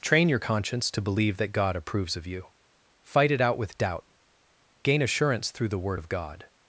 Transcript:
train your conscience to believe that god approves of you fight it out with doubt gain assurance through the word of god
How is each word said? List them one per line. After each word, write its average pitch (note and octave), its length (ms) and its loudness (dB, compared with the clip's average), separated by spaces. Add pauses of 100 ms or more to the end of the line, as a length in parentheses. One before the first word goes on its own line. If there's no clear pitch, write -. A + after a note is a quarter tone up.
train E3 280 4
your C3 100 4
conscience A2+ 540 -2
to A2 100 -2
believe G2+ 360 2
that G#2 140 -2
god G2 240 0
approves F2+ 400 -4
of E2 100 -10
you F2+ 220 -10 (540)
fight C#3+ 300 4
it C3 100 0
out A#2+ 160 2
with - 220 -6
doubt F#2 260 -2 (800)
gain C#3+ 180 2
assurance C3 480 0
through A2 200 -2
the G2 100 -2
word F#2 200 -4
of D#2+ 120 -10
god D#2+ 380 -6 (220)